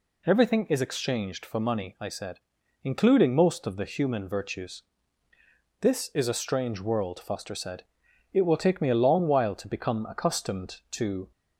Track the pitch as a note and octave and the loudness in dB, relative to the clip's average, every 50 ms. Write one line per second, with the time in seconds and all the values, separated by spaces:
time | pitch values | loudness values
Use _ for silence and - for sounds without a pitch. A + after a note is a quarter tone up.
0 | _ _ _ _ _ E3 G3 A3+ A#3+ A3+ A3+ A3 G3+ - D#3+ C3 C3 - - - | _ _ _ _ _ 2 4 4 4 4 2 0 2 0 0 0 0 -4 -4 -6
1 | - - C3 A2+ G2+ F#2+ F2 - - - - A2+ A2 A#2+ A#2 G#2+ F#2+ F#2+ - _ | -4 -2 -2 -2 -4 -6 -8 -12 -14 -6 -4 -2 -2 0 -2 -2 -4 -8 -10 _
2 | G#2+ G2 - - G2+ F#2 F2 _ _ _ _ _ _ _ _ _ _ C3+ C3 - | -10 -10 -8 -8 -10 -10 -12 _ _ _ _ _ _ _ _ _ _ -6 -2 4
3 | G3+ A3+ C4+ C4 F3+ B2+ B2 D3 F3 E3+ D#3+ - - A2+ F#2 F#2+ G2 - - - | 6 6 8 8 6 6 6 4 4 4 2 -2 -8 -8 -6 -6 -8 -6 -2 -2
4 | C#3+ C3+ A#2+ G#2 G2 F#2 G2+ G2 G2 - - F#2+ F#2 F2+ - - _ _ _ _ | -2 0 -2 -4 -4 -4 -4 -6 -4 -6 -10 -10 -10 -12 -14 -20 _ _ _ _
5 | _ _ _ _ _ _ _ _ _ _ _ _ _ _ _ _ - A#3 C4 - | _ _ _ _ _ _ _ _ _ _ _ _ _ _ _ _ 2 2 2 2
6 | - - _ D3+ B2+ A#2+ A2 - - - C#3+ C3 B2+ A#2+ A2 F#2 F#2+ A2 A2+ A2 | -6 -4 _ 0 0 0 -2 -4 -2 -2 -2 -2 0 -2 -4 -4 -2 0 0 0
7 | G2 F2+ F2+ - - - G2+ - - - G#2 - - F#2+ F2+ - _ _ _ _ | 0 -2 -6 -10 -6 -8 -8 -8 -6 -12 -10 -10 -8 -10 -10 -12 _ _ _ _
8 | _ _ _ _ _ _ - G3 F#3 F3 D#3+ - - F#3 F#3 - D#3 C3+ A#2+ A#2 | _ _ _ _ _ _ 0 0 4 4 2 4 4 0 2 2 0 2 2 4
9 | A#2+ C3 D#3 F#3 F3+ D#3 C#3+ C3+ A#2+ G#2 F#2+ - - G#2 - - - C#3 A#2 A2 | 4 4 4 4 2 2 2 2 2 0 -2 -6 -8 -8 -8 -4 -2 -2 -2 -2
10 | A2 - - - - E3+ - - - - G2+ F#2+ F#2 - - - _ _ - - | -4 -6 -8 -2 -2 -2 -2 0 -4 -4 -6 -6 -8 -10 -14 -18 _ _ -6 -4
11 | A#2 G2+ G2 F#2 F#2+ - _ _ _ _ _ | -2 -2 -2 -4 -8 -10 _ _ _ _ _